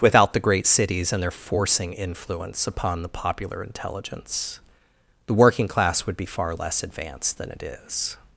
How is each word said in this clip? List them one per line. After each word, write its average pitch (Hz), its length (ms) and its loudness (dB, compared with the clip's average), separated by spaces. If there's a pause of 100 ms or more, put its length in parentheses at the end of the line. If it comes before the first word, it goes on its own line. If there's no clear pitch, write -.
Without 107 320 6
the 117 60 2
great 98 280 2
cities 90 460 2
and 98 100 -2
their 87 100 0
forcing 90 600 -2
influence 90 760 -6
upon 87 360 -2
the 85 60 -8
popular 95 520 -6
intelligence, - 1000 -8 (640)
the 117 80 -2
working 113 340 8
class - 380 2
would 92 100 -2
be 92 100 -6
far 85 280 -2
less 82 300 -4
advanced 76 560 -8
than - 100 -8
it - 140 -12
is. - 540 -8 (200)